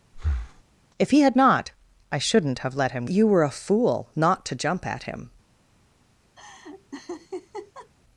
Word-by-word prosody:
If 190 Hz, -, 0 dB
he 285 Hz, +3 st, +7 dB
had 270 Hz, -3 st, +4 dB
not, 260 Hz, 0 st, +4 dB, 0.4 s
I -, -, -3 dB
shouldn't 140 Hz, -, +1 dB
have 130 Hz, 0 st, -7 dB
let 135 Hz, -3 st, -1 dB
him 125 Hz, -1 st, -7 dB
you 215 Hz, +4 st, +3 dB
were 190 Hz, -5 st, +4 dB
a 145 Hz, -, +1 dB
fool 210 Hz, -, -1 dB
not 165 Hz, +4 st, +1 dB
to 135 Hz, -, -6 dB
jump 180 Hz, +9 st, -4 dB
at -, -, -7 dB
him." -, -, -13 dB
180 Hz, 130 wpm, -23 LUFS, 135-225 Hz, 0.4 s, he